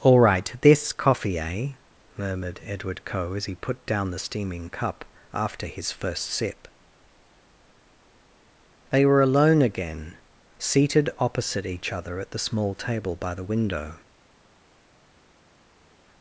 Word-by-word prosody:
"All 130 -2 +9
right, 100 -5 +5
this 150 0 +7
coffee, 115 -9 +2
eh?" 90 +11 -4 0.5
murmured 95 -1 -5
Edward 95 -2 -7
Coe 90 -2 -4
as 100 +1 -3
he 95 - -6
put 125 +7 -7
down 100 -3 -1
the 90 0 -7
steaming 95 -4 -6
cup - - -5 0.3
after - - -4
his - - -5
first - - -4
sip. - - -3 2.2
They 135 +1 +6
were 140 0 +7
alone 145 +4 +6
again, 85 - -3 0.4
seated 145 +2 +3
opposite 120 -5 -1
each 90 -1 -5
other 90 0 -6
at 95 - -9
the 110 - -7
small 105 -1 -1
table 110 -5 -4
by 90 +1 -5
the 95 +1 -9
window. 95 -8 -3
100 Hz, 125 wpm, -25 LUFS, 90-125 Hz, 2.2 s, All